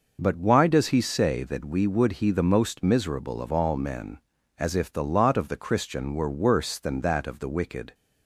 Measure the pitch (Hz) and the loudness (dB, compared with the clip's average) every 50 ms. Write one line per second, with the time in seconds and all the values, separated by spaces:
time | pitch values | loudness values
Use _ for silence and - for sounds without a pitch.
0 | _ _ _ - 85 98 87 87 85 107 120 135 160 175 151 156 - - - 127 | _ _ _ -2 -2 -2 -2 0 2 4 6 6 6 6 4 4 4 4 2 2
1 | 113 - - - 110 78 65 62 65 65 71 62 - 73 76 92 101 101 95 110 | 2 0 0 0 2 2 2 -2 -4 -6 -6 -8 -6 -4 -2 0 0 0 2 2
2 | 123 113 95 - 104 104 95 92 87 90 98 107 117 - - - - 90 117 127 | 2 2 0 0 0 0 2 2 4 4 4 4 2 0 -4 -2 2 2 2 2
3 | - 85 71 65 - 62 60 58 62 60 78 82 82 80 76 67 69 71 65 60 | 2 -2 -6 -6 -6 -8 -8 -8 -4 -2 0 0 2 0 0 -2 -2 -4 -4 -8
4 | 53 50 57 - _ _ _ _ _ _ _ - 78 82 85 92 80 - _ 82 | -10 -12 -14 -16 _ _ _ _ _ _ _ -6 -4 -2 0 -2 -2 -2 _ -6
5 | 73 73 80 101 113 131 123 107 80 69 71 - - - 117 - - - - 67 | -4 0 2 2 2 4 2 0 -4 -4 -8 -10 -4 -4 -2 -2 -2 -6 -8 -6
6 | 65 69 71 78 80 73 71 73 95 123 113 80 - - - - - 78 67 65 | -6 -4 -4 -4 -4 -4 -4 0 2 2 2 2 0 -4 -10 -6 -6 -4 -4 -2
7 | 65 87 80 73 - 69 64 - - 67 73 87 87 _ - 65 57 - - _ | 0 0 -2 -2 -4 -8 -10 -8 -8 -4 -4 -4 -4 _ -8 -12 -12 -14 -20 _
8 | _ _ _ _ _ | _ _ _ _ _